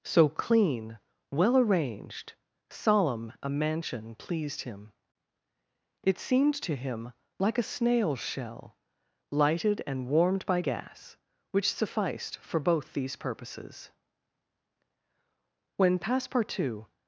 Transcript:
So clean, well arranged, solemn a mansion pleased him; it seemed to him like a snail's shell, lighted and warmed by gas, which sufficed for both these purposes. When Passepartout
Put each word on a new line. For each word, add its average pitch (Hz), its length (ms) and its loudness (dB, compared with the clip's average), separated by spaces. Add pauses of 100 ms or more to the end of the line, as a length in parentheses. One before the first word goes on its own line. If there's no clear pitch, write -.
So 156 260 6
clean, 127 680 2 (340)
well 196 260 4
arranged, 147 760 0 (360)
solemn 135 640 0 (100)
a 139 60 -2
mansion 143 680 -2
pleased 156 460 -4
him; 104 320 -10 (1080)
it 190 160 2
seemed 277 380 2
to - 200 -4
him 120 380 -6 (240)
like 208 220 2
a 226 40 0
snail's 233 560 0
shell, - 560 -8 (540)
lighted 160 560 2
and 131 220 -4
warmed 175 400 2
by 175 140 2
gas, - 580 -6 (340)
which 196 220 0
sufficed - 640 -4
for - 240 -2
both 160 320 0
these 131 240 -4
purposes. - 760 -10 (1800)
When 180 240 4
Passepartout 190 920 -2 (180)